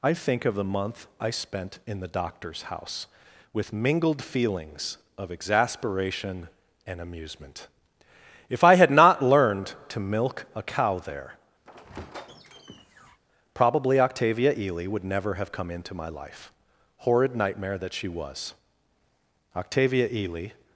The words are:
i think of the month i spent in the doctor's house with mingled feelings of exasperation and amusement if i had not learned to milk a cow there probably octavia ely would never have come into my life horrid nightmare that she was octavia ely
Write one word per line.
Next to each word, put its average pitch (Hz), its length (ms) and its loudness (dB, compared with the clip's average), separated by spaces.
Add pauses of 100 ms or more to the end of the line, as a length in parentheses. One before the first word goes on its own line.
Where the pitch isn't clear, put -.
i 151 120 2
think 123 300 -2
of 110 100 2
the 101 80 -2
month 98 440 -4 (120)
i 110 100 -4
spent - 560 -8
in 101 140 -8
the 92 80 -8
doctor's 85 560 -8
house - 420 -12 (480)
with 104 180 -2
mingled 147 500 0
feelings 92 760 -4 (220)
of 90 120 -10
exasperation 95 1160 -2 (380)
and 87 160 -10
amusement 82 680 -14 (800)
if - 160 2
i 180 120 10
had 175 140 8
not 160 320 8
learned 123 520 4 (160)
to 117 100 -6
milk 107 460 -4 (100)
a 107 60 -8
cow 101 380 -2
there 69 340 -12 (2250)
probably 131 480 4
octavia 127 560 2
ely 90 280 -4
would 95 200 -4
never 98 300 -2
have 95 180 -6
come 87 180 -8
into 87 220 -10
my 82 160 -8
life 71 420 -16 (460)
horrid 123 400 2
nightmare 98 400 -2
that 90 160 -8
she - 160 -8
was 78 440 -10 (1000)
octavia 127 560 0
ely 95 380 -6 (260)